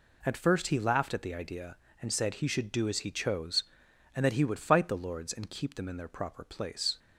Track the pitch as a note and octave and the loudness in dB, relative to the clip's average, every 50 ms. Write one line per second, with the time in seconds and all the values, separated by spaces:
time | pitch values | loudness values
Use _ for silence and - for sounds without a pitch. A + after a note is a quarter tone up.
0 | _ _ - - - C3+ A#2+ - - E3 F3+ E3+ - - D3+ B2 G#2 A2+ A#2+ C3+ | _ _ -20 -4 -4 -4 -4 2 4 4 4 4 4 0 0 2 4 4 4 2
1 | C#3 - - - - F#2 E2+ E2+ F2 - F2+ F2 F2+ F2 F2+ _ _ - - _ | 2 0 -4 -4 -4 -4 -6 -6 -6 -6 -8 -8 -8 -10 -14 _ _ -20 -14 _
2 | - A#2 - - A#2 G#2 - - - C#3+ - C3 A#2 G#2 - A#2+ A2+ G#2+ G2+ - | -6 -4 0 0 0 0 0 0 -2 0 0 0 -2 0 0 0 2 2 0 -2
3 | - G#2 - - - A#2+ G#2 E2+ D#2+ E2+ - - - - - - - _ _ _ | -4 -4 -4 -2 0 0 0 0 -2 -2 -2 -2 -2 -2 -18 -20 -20 _ _ _
4 | - _ - C3+ C3 C3+ A2 B2+ D3+ A#2+ G#2 - - - D#3 E3+ E3 - G#2 F2+ | -20 _ -2 2 2 4 4 4 2 2 0 -4 6 6 6 6 8 2 -2 -4
5 | F2 F2+ E2+ E2 E2 E2+ - G#2+ G#2 - - - - - - - F#2+ F#2 F2+ F2 | -2 -4 -6 -6 -6 -8 -6 -6 -6 -8 -4 -6 -6 -6 -4 -6 -6 -6 -6 -6
6 | E2+ E2+ - - G2 E2+ - - - _ - - G#2 E2 - - - - - - | -8 -10 -6 -6 -6 -6 -6 -12 -16 _ -6 -6 -6 -6 -4 -2 -2 -2 -2 -2
7 | _ _ _ | _ _ _